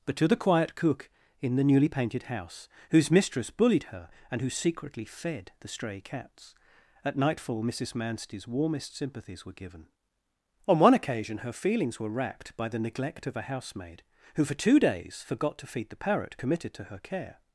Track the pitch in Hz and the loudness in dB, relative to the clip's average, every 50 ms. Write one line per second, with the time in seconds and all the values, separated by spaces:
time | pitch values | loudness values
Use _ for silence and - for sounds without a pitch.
0 | _ - 139 - 160 165 233 - - 196 175 165 165 - - - - 160 131 - | _ -4 0 2 4 4 4 4 4 4 4 4 4 0 -2 0 2 2 2 2
1 | - _ _ _ _ _ _ _ - 120 123 135 135 143 139 139 143 - - 139 | -4 _ _ _ _ _ _ _ -2 0 2 4 6 6 8 6 6 4 2 -2
2 | 123 110 - 123 - - 123 104 87 85 - - - _ _ - - _ - 160 | -2 -2 -4 -6 -6 -6 -6 -6 -8 -10 -16 -18 -20 _ _ -20 -4 _ 4 4
3 | 151 - 156 185 190 - - 127 110 - - - 220 247 214 147 - - - 90 | 6 8 6 6 6 4 -4 -6 -6 -6 0 2 4 4 4 2 0 -4 -14 -14
4 | 85 - - - - - 127 120 127 127 - - - 170 165 - - - - 117 | -14 -16 -20 -20 -10 -6 -4 -2 -2 -2 -4 0 0 0 0 -2 -12 -12 -10 -12
5 | 110 - - - - 170 160 104 87 - _ _ - - - - - 110 98 98 | -12 -12 -14 -8 -8 -6 -6 -6 -12 -16 _ _ -14 -14 -10 -8 -8 -8 -8 -10
6 | - - - 127 - - _ - - - _ _ _ _ _ _ _ _ _ _ | -10 -10 -10 -10 -10 -12 _ -20 -20 -20 _ _ _ _ _ _ _ _ _ _
7 | _ 143 139 139 135 151 156 - - - 120 110 113 120 - - 127 - - 120 | _ -4 0 2 2 2 0 -2 -6 -6 -4 -2 -2 -4 -4 -4 -8 -6 -4 -6
8 | 113 113 113 107 - _ - 101 - 120 120 131 156 160 156 139 - - - - | -4 -4 -6 -8 -10 _ -12 -14 -10 -6 -2 -2 0 0 -2 -4 -8 -12 -10 -8
9 | 147 131 - 117 - - 95 - - 95 92 - 98 87 - 82 82 _ _ _ | -8 -8 -8 -12 -14 -12 -14 -14 -14 -16 -14 -14 -14 -14 -14 -18 -20 _ _ _
10 | _ _ _ _ _ _ _ _ _ _ _ _ _ - 180 156 165 226 262 226 | _ _ _ _ _ _ _ _ _ _ _ _ _ 4 6 8 10 8 8 6
11 | - - 123 113 107 - 110 104 - 123 113 - - 180 226 233 170 120 113 - | 2 -2 -4 -4 -4 -4 -6 -6 -6 -8 -8 -4 -2 -2 0 0 -2 -2 -4 -6
12 | 113 107 107 127 131 104 - _ - - - - 113 113 113 113 110 117 - - | -6 -4 -4 -4 -4 -4 -6 _ -18 -16 -8 -8 -6 -4 -2 -2 -2 -2 -2 -4
13 | 131 156 - - - 143 117 113 101 - 135 127 - - - 101 90 85 82 - | -4 -4 -6 -8 -10 -8 -8 -8 -8 -6 -8 -8 -8 -10 -12 -12 -14 -14 -16 -20
14 | _ _ _ _ _ - _ - 147 139 143 - - 208 269 302 247 147 101 87 | _ _ _ _ _ -10 _ -2 -2 -2 -2 0 4 6 6 8 6 4 2 -2
15 | 87 - - - - - 139 113 156 147 - - - - - 127 107 _ - _ | -8 -12 -14 -16 -8 -8 -4 -2 -2 -4 -4 -8 -16 -8 -8 -8 -8 _ -12 _
16 | - 196 208 151 92 - - - - 123 160 165 - 107 - - 101 - 101 92 | -2 -2 -2 -2 -2 -6 -10 -6 -2 -2 -2 -2 -4 -10 -12 -12 -14 -14 -14 -16
17 | - - 190 185 143 - - _ _ _ | -10 -10 -8 -8 -8 -10 -16 _ _ _